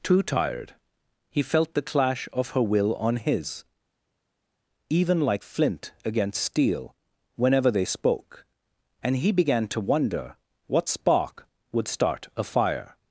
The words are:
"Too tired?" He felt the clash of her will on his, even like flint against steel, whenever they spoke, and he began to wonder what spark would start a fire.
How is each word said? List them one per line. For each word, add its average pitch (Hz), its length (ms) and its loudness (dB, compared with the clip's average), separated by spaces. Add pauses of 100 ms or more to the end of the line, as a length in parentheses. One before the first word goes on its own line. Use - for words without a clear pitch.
"Too 185 200 4
tired?" 65 500 -4 (560)
He 143 140 -2
felt 160 320 0
the 147 60 2
clash 131 520 -2
of 123 180 -2
her 131 100 0
will 104 340 2
on 117 220 0
his, 110 460 -4 (1300)
even 170 320 2
like 113 220 0
flint - 520 -2 (120)
against 110 360 -2
steel, 90 540 0 (400)
whenever 127 360 4
they 98 140 2
spoke, - 640 -2 (560)
and 127 140 -2
he 156 160 0
began 139 360 2
to 113 120 -4
wonder 98 560 -2 (320)
what 147 220 0
spark - 580 0 (260)
would 113 160 -2
start - 480 -2
a 110 80 -4
fire. 78 520 -2 (160)